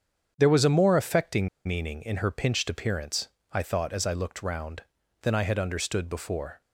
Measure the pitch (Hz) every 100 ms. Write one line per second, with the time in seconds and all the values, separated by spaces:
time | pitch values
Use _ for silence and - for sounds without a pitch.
0 | _ _ _ - 143 151 143 151 196 175
1 | - 170 - 107 95 _ 90 87 80 76
2 | - 101 104 - 131 117 - 101 113 90
3 | 73 - - _ _ 98 90 92 82 101
4 | 92 87 90 - 95 82 80 85 _ _
5 | _ _ 117 107 98 104 92 85 - 101
6 | 85 85 - 85 69 - _